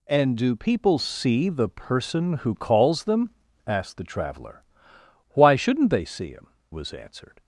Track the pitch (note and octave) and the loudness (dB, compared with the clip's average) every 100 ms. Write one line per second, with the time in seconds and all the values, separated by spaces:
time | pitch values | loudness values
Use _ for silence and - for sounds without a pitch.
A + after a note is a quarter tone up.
0 | - C#3+ C3+ A#2 B2+ A#2 - A#3 G3+ D#3 | 0 2 2 2 0 0 -2 2 2 2
1 | - - C3 A#2 F#3 D3 G#2+ - - B2+ | -2 -2 0 2 0 -2 -4 -4 -4 -4
2 | - E3 F3 D#3+ B2 G#2+ - G#2+ C3 E3 | -2 -4 -4 -2 -4 -6 0 4 4 0
3 | - A3+ A#3 _ _ _ - G2+ F2+ - | -2 -2 -2 _ _ _ -6 -6 -6 -14
4 | F2+ G2+ D2 B1+ A1 - _ _ _ - | -10 -8 -8 -10 -18 -20 _ _ _ -20
5 | _ _ _ - D3 C3+ - C4+ B3+ A2 | _ _ _ 6 6 6 0 0 2 0
6 | D#2+ - E2 B1 - _ _ D#2 D2 C2+ | -2 -10 -12 -12 -20 _ _ -12 -10 -14
7 | G#1+ - - _ | -16 -20 -20 _